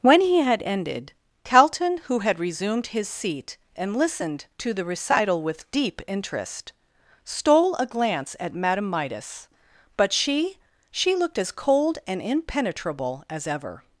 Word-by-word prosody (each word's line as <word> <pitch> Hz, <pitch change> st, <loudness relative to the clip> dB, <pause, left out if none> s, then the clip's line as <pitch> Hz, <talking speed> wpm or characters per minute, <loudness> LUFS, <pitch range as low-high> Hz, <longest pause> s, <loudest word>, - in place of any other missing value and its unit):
When 280 Hz, +8 st, +9 dB
he 365 Hz, -1 st, +4 dB
had 250 Hz, -9 st, +3 dB
ended, 175 Hz, -9 st, -5 dB, 0.3 s
Calton, 320 Hz, +8 st, +6 dB
who 250 Hz, -2 st, 0 dB
had 205 Hz, -5 st, +1 dB
resumed 195 Hz, +7 st, -2 dB
his 220 Hz, -2 st, -3 dB
seat, 160 Hz, -12 st, -6 dB, 0.2 s
and 195 Hz, +4 st, -4 dB
listened 210 Hz, -, -1 dB
to 235 Hz, -, -3 dB
the 190 Hz, -, -3 dB
recital 180 Hz, 0 st, +1 dB
with 160 Hz, 0 st, -6 dB
deep 260 Hz, -9 st, -1 dB
interest, 195 Hz, 0 st, -6 dB, 0.5 s
stole 325 Hz, +4 st, +4 dB
a 250 Hz, -, 0 dB
glance 230 Hz, -, -2 dB
at 175 Hz, -1 st, -6 dB
Madame 185 Hz, +3 st, 0 dB
Midas, 155 Hz, -7 st, -6 dB, 0.5 s
but 200 Hz, -1 st, +4 dB
she 300 Hz, -, +1 dB, 0.3 s
she 375 Hz, 0 st, +2 dB
looked 345 Hz, -, -1 dB
as 185 Hz, -2 st, -2 dB
cold 290 Hz, +3 st, +2 dB
and 185 Hz, -1 st, -5 dB
impenetrable 170 Hz, -, -3 dB
as 155 Hz, -1 st, -7 dB
ever. 145 Hz, -, -6 dB
205 Hz, 145 wpm, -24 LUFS, 170-285 Hz, 0.5 s, When